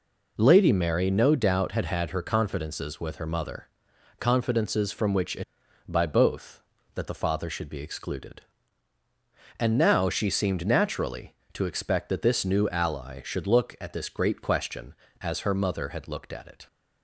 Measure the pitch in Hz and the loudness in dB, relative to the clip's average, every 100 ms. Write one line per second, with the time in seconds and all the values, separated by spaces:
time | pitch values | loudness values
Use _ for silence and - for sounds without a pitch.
0 | _ _ _ - 113 185 190 98 85 82 | _ _ _ 4 8 8 8 4 2 2
1 | 95 98 127 151 101 95 95 107 85 87 | 2 4 4 4 2 2 0 -2 -2 -2
2 | 85 92 - 113 107 92 78 - 78 - | -2 -4 -2 0 0 -2 -6 -6 -8 -6
3 | 80 78 80 82 73 - - _ _ _ | -8 -6 -4 -4 -4 -10 -16 _ _ _
4 | _ _ 120 123 120 113 104 107 101 - | _ _ 2 2 2 0 0 0 -2 0
5 | 104 98 87 - 92 _ _ _ - 82 | 0 2 0 -6 -10 _ _ _ -2 0
6 | 85 107 127 71 - - _ _ _ - | 2 4 4 2 -14 -20 _ _ _ -8
7 | 95 87 85 80 85 - 76 76 76 - | -6 -2 -2 -2 -4 -6 -8 -8 -8 -10
8 | - 69 - - _ _ _ _ _ _ | -8 -8 -8 -18 _ _ _ _ _ _
9 | _ _ _ _ - - 113 117 180 147 | _ _ _ _ -20 -2 0 2 4 4
10 | 95 - 104 - 101 92 90 135 202 - | 2 0 -2 0 0 0 2 2 2 -2
11 | 76 64 57 _ _ - 90 - - 92 | -4 -6 -12 _ _ -4 -4 -4 -2 -2
12 | - 92 117 127 95 98 104 87 85 71 | 0 0 2 2 0 2 2 0 0 -2
13 | 64 67 - 92 87 120 117 - 90 82 | -8 -12 -6 -6 2 2 2 -10 -10 -8
14 | - - 92 107 - 85 - 60 60 - | -8 -2 0 0 0 -2 -2 -10 -12 -18
15 | _ _ 90 82 104 98 95 87 71 82 | _ _ -6 -2 -2 0 0 -2 -6 -6
16 | - 73 - 55 - - - _ _ _ | -8 -10 -8 -12 -12 -20 -20 _ _ _